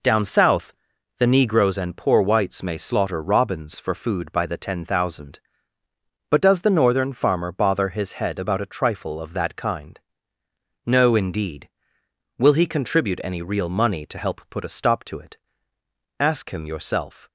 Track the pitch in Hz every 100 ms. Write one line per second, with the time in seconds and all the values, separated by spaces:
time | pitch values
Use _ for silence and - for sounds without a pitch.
0 | 127 110 104 - 175 92 - _ _ _
1 | _ _ 123 131 120 110 101 95 90 87
2 | - 117 98 110 101 - 92 80 - 113
3 | 98 85 78 107 120 87 78 - - 87
4 | 120 95 78 87 85 85 - 90 85 92
5 | 90 85 71 - _ _ _ _ _ _
6 | _ _ _ 151 190 185 208 185 123 127
7 | 131 131 117 90 87 87 101 98 98 90
8 | 101 - 101 80 95 95 101 - 123 104
9 | 80 78 82 90 85 - 113 85 76 -
10 | _ _ _ _ _ _ _ _ - 127
11 | 123 113 95 95 98 71 - _ _ _
12 | _ _ _ - 135 147 170 151 123 165
13 | 113 90 92 90 87 101 87 92 113 82
14 | 76 - 101 - _ - 82 - 123 117
15 | - 73 - - _ _ _ _ _ _
16 | _ _ 147 156 - 87 78 78 - 101
17 | 73 - -